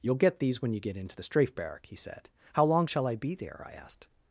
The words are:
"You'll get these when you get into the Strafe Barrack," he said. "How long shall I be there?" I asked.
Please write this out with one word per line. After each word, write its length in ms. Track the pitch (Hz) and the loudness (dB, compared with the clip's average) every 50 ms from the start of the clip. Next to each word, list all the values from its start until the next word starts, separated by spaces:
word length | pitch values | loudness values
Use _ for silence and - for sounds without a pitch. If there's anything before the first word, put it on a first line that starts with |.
"You'll 140 | - 120 131 | 2 0 2
get 240 | 131 185 185 180 _ | 4 4 4 4 _
these 220 | 143 127 127 - | 0 0 0 0
when 120 | - 120 110 | 0 -2 -2
you 60 | 104 | -2
get 180 | - 104 95 | -4 -6 -6
into 180 | 98 95 92 - | -6 -10 -10 -10
the 100 | - 92 | -10 -10
Strafe 300 | - - 156 139 - _ | 0 4 4 4 4 _
Barrack," 340 | - 85 78 73 - - | -8 -8 -8 -8 -12 -16
he 80 | - - | -14 -10
said. 340 | - - - - - _ - _ _ _ - - | -10 -10 -10 -12 -14 _ -20 _ _ _ -2 2
"How 100 | 147 151 | 4 4
long 240 | 156 160 170 170 | 6 6 2 2
shall 220 | 151 - 151 131 | 2 0 0 0
I 80 | 127 117 | 0 -2
be 180 | 107 - 143 185 | -4 -4 -6 -6
there?" 320 | - - 82 - - - | -6 -10 -12 -12 -14 -14
I 60 | 80 | -14
asked. 340 | 76 73 71 - - _ - _ _ _ _ _ | -14 -16 -18 -18 -20 _ -20 _ _ _ _ _